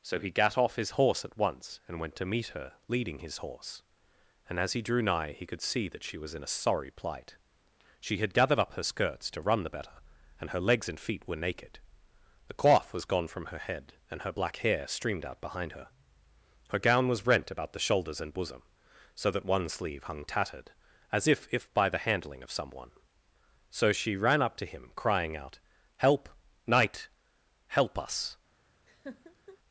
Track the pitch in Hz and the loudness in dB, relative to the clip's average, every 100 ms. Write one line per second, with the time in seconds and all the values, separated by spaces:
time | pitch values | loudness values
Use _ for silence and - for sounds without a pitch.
0 | - 90 98 87 104 127 123 - 107 - | -4 -4 -2 2 4 4 2 0 -4 4
1 | 131 95 98 - 101 65 - - - 85 | 4 2 -6 0 0 0 -14 -16 -10 -6
2 | 80 - 92 113 117 - 67 - - 123 | -6 -4 -2 -2 -4 -8 -10 -14 -4 -4
3 | 107 71 78 - 80 64 - - _ _ | -2 -6 -10 -8 -8 -10 -14 -16 _ _
4 | _ _ _ _ - 87 95 120 113 120 | _ _ _ _ -6 -2 0 0 0 2
5 | 107 85 76 - 87 87 - 127 95 78 | 4 2 0 -8 -10 -8 -4 -2 -4 -6
6 | - 85 76 78 71 - 120 90 67 - | -10 -8 -8 -8 -6 -2 0 0 -2 -8
7 | 87 69 - - _ _ _ _ _ _ | -8 -8 -12 -20 _ _ _ _ _ _
8 | - 98 104 123 131 131 95 - 85 - | -6 -2 2 4 4 4 2 -2 -6 0
9 | 92 67 - - 85 113 78 71 - - | -2 -2 -8 -2 2 2 0 -6 -12 -18
10 | - - - - 82 92 95 120 92 78 | -20 -20 -20 -12 -6 -2 2 2 0 -6
11 | - 101 - 80 87 - - - - - | -6 -6 -6 -4 -4 -4 -12 -20 -20 -20
12 | _ _ - _ - - 143 131 - 90 | _ _ -20 _ -16 2 6 6 4 -8
13 | - 92 82 - 80 80 - 82 - - | 0 0 0 -8 -10 -8 -6 -8 -10 -20
14 | _ - 98 101 87 - 113 87 67 - | _ -8 -6 -4 -4 0 0 0 -2 -4
15 | 120 95 71 62 85 90 82 71 64 _ | -2 -4 -6 -8 -8 -4 -6 -6 -16 _
16 | _ _ _ _ _ _ _ 104 120 123 | _ _ _ _ _ _ _ 2 4 6
17 | 127 117 120 117 - - 78 - - 101 | 4 2 4 4 2 -8 -6 -4 2 2
18 | 80 76 78 92 87 64 _ _ _ - | 2 -6 -6 -4 -6 -8 _ _ _ -20
19 | - - 104 95 95 95 85 - 82 71 | -20 0 2 2 2 2 2 -4 -6 -6
20 | - 76 73 107 98 69 - - _ _ | -8 -8 -4 -2 -2 -6 -18 -20 _ _
21 | _ 107 147 147 - 120 - - 98 85 | _ 2 4 2 2 -4 0 2 4 2
22 | 113 101 73 65 64 - 69 65 60 _ | 0 0 -2 -12 -8 -8 -8 -12 -16 _
23 | _ _ _ _ _ _ _ - 110 101 | _ _ _ _ _ _ _ 2 4 4
24 | 117 98 113 147 123 - 92 69 64 - | 0 2 4 4 2 -2 -10 -10 -14 -2
25 | 117 98 80 78 67 - _ _ _ _ | 2 2 0 -4 -10 -16 _ _ _ _
26 | 135 143 - - _ _ - 120 110 - | 4 4 -2 -20 _ _ 2 4 4 0
27 | - _ _ _ _ _ _ - 123 - | -16 _ _ _ _ _ _ 2 2 0
28 | - - - - _ _ _ _ _ _ | -6 -6 -6 -10 _ _ _ _ _ _
29 | 277 269 330 349 - 381 _ | -16 -16 -20 _ -20 -20 _